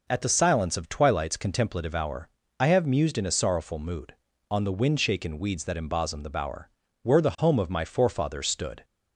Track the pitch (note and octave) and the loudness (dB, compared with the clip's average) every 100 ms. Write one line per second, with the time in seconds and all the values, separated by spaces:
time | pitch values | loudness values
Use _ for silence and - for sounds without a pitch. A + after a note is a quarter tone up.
0 | _ B2+ B2 - E3+ C3+ F2+ - D#2+ - | _ -2 0 2 4 4 2 -2 -8 4
1 | C#3+ F#2 D#2+ - G2+ F2+ A2+ F2+ D#2+ E2 | 4 4 -2 -4 -4 0 -2 -2 -4 -4
2 | D#2 B1+ - _ _ _ C3+ F#3 D#3 C3 | -4 -6 -12 _ _ _ 4 4 4 2
3 | D#3 B2 F#2+ - G#2 F2 - D#2 D#2+ E2+ | 2 0 -2 0 0 0 -2 -8 -6 -8
4 | - _ _ _ _ G#2 G2+ F#2+ C3 D3+ | -10 _ _ _ _ -2 -2 0 0 2
5 | - F#2+ E2 D2+ G2+ F2+ - E2 E2 E2+ | 0 -2 -4 -4 -4 -4 -4 -6 -2 -2
6 | D#2+ D2 D2+ D2+ C#2+ - - _ _ _ | -2 -6 -8 -6 -6 -8 -16 _ _ _
7 | A2 D3 D3+ - D#3+ C3+ E2+ F2 E2 - | 2 4 4 2 2 2 0 -2 -2 0
8 | B2 - D2+ D2 C#2+ - D2 A#1+ _ _ | 0 0 -4 -4 -6 -4 -8 -10 _ _
9 | _ | _